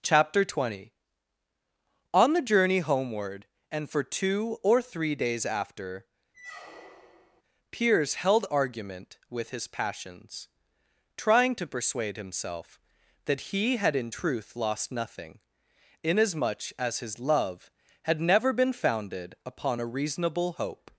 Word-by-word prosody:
CHAPTER 155 +5 +5
twenty 115 - -4 1.2
On 270 +7 +7
the 350 - +3
journey 190 - +5
homeward, 110 - -2 0.2
and 150 -1 -4
for 145 - 0
two 195 - -1
or 230 +6 +6
three 165 -11 -3
days 120 -5 -1
after, 95 -2 -5 1.6
Piers 225 - +3
held 205 +5 +3
argument 115 -10 -3
with 120 -1 -6
his - - -6
passions, 90 -1 -7 0.7
trying 245 +4 +5
to 175 - -5
persuade 120 -5 -2
himself 90 -4 -7 0.5
that 140 -2 -2
he 220 +6 +2
had 200 -9 +2
in 120 -4 -2
truth 120 - -4
lost 110 0 -2
nothing, 115 -9 -8 0.6
inasmuch 165 - +1
as 125 -2 -1
his 110 -2 -7
love 120 -9 0 0.3
had 160 0 0
never 215 +10 +5
been 255 +1 +3
founded 100 - -2
upon 120 -1 -3
a 120 - -2
reasonable 165 +7 -2
hope. - - -6
145 Hz, 120 wpm, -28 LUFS, -, 1.6 s, On